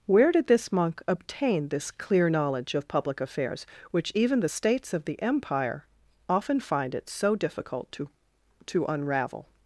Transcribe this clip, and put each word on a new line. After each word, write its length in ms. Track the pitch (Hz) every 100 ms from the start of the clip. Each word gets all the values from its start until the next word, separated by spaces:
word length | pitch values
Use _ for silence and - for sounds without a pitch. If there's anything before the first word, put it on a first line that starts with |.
| -
Where 240 | 196 294
did 160 | 339 -
this 240 | 233 -
monk 320 | 185 170 - -
obtain 600 | 175 - - 269 175 143
this 220 | 143 -
clear 360 | - - 185 170
knowledge 460 | 160 143 131 123
of 140 | 147 -
public 340 | 147 143 135
affairs, 460 | 131 - 127 - - - -
which 200 | 175 -
even 260 | 208 240 269
the 100 | 160
states 460 | - 220 254 -
of 140 | 170 -
the 140 | 147
empire 640 | 220 285 - 135 127 143 _ _ _ _ -
often 320 | 185 - 277
find 340 | - 147 131
it 140 | - -
so 260 | - 202
difficult 560 | 214 165 - - 127 -
to 180 | - 143 _ _ _ _ _ -
to 180 | 180 -
unravel? 600 | 151 143 135 123 107 - _